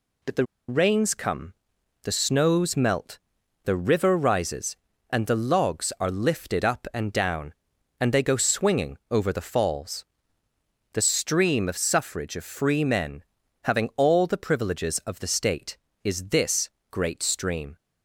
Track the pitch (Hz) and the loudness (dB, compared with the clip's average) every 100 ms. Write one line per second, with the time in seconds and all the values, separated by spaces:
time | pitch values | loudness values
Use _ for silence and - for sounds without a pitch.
0 | _ _ - - 131 _ - 127 190 214 | _ _ -6 -2 -4 _ -4 2 4 4
1 | 214 - - 73 82 _ _ _ _ _ | 0 -2 -4 -4 -8 _ _ _ _ _
2 | - - - 135 160 170 175 143 123 92 | -6 -2 2 4 4 2 2 2 2 2
3 | - - _ _ _ _ - 92 90 165 | -4 -20 _ _ _ _ -2 0 2 4
4 | 190 180 135 98 85 71 - - _ _ | 4 4 2 2 0 -6 -10 -12 _ _
5 | _ 120 110 113 117 180 123 80 - - | _ -2 0 0 2 2 2 -2 -8 -2
6 | 92 92 123 - - 92 107 120 - 117 | -2 0 0 -2 -4 0 0 -2 -8 -4
7 | 107 107 92 80 73 - _ _ _ _ | -2 0 0 -2 -8 -16 _ _ _ _
8 | 123 139 135 131 - - 196 160 73 71 | 2 2 2 0 0 2 2 2 -2 -8
9 | _ 117 98 92 - 127 98 73 76 - | _ 0 2 -2 -2 0 0 -2 -8 -14
10 | - _ _ _ _ _ _ _ _ - | -14 _ _ _ _ _ _ _ _ -2
11 | 101 - - 156 185 131 92 - - 170 | 0 0 0 2 4 2 0 -2 0 0
12 | - 87 73 90 - - 139 147 147 110 | 0 -10 -8 -10 -12 -2 0 2 2 0
13 | 76 71 _ _ _ _ - 113 110 - | -2 -8 _ _ _ _ -2 0 -2 2
14 | 143 175 180 196 - 147 107 90 82 - | 4 4 2 -4 -2 -2 0 -2 -2 -4
15 | - 95 92 - 110 82 - - _ _ | -8 -8 -4 -2 0 -2 -8 -16 _ _
16 | 104 92 95 160 92 - - _ _ - | -6 -6 -2 0 0 -2 -4 _ _ -2
17 | 87 - - - 95 85 71 80 _ _ | -2 -2 -4 -2 -4 -4 -8 -16 _ _